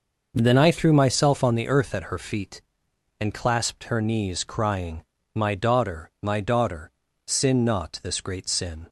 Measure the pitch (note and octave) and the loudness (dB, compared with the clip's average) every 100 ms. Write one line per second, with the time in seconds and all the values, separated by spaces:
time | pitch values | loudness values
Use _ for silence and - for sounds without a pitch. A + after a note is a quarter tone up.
0 | _ _ _ B2 A#2 B2+ D#3+ - D#3+ D3 | _ _ _ 2 4 6 6 4 4 6
1 | C3 - D3 C3+ B2+ A#2 A#2 C#3 - G2 | 4 4 2 2 2 0 2 0 0 -6
2 | D#2 F2+ - G#2+ F#2+ - _ _ _ _ | -6 -10 -6 -8 -8 -14 _ _ _ _
3 | _ _ G#2+ - B2+ A#2+ - - - A#2 | _ _ -6 -2 0 0 -2 -8 -4 -2
4 | G#2+ A2+ G2 F2 - - G#2+ G2 F2 D#2+ | 0 0 -2 -4 -6 -2 -2 -2 -6 -10
5 | _ _ _ A2 G#2+ G2 A#2 B2 G#2+ D#2+ | _ _ _ -4 -2 0 0 2 0 -8
6 | D#2+ _ G2+ G#2 F#2+ A#2+ A2+ E2 D#2 _ | -16 _ -4 -4 0 0 0 -4 -14 _
7 | _ _ - - C3+ B2+ A#2 G2+ E2 - | _ _ -6 -2 2 2 2 0 -4 -10
8 | F#2 - - F#2 - - F2+ D#2+ E2+ | -8 -6 -6 -8 -6 -6 -6 -10 -14